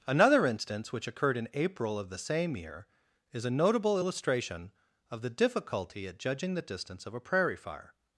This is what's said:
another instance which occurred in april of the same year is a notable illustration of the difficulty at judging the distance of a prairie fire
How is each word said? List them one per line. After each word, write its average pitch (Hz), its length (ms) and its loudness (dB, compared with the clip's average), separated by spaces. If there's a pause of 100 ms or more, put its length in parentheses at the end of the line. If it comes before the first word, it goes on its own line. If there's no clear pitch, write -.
another 202 400 8
instance 110 440 -4
which 117 160 -4
occurred 127 300 0
in 113 160 -2
april 131 460 -2
of 98 100 -8
the 92 80 -10
same 160 400 -2
year 82 300 -10 (440)
is 117 140 -6
a 123 60 0
notable 202 480 4
illustration 123 720 -2 (400)
of 113 120 -8
the 123 60 -4
difficulty 117 800 -2
at 90 120 -10
judging 139 360 -4
the 170 60 -2
distance 98 440 -10
of 104 100 -10
a 120 60 -8
prairie 131 360 0
fire - 380 -12 (220)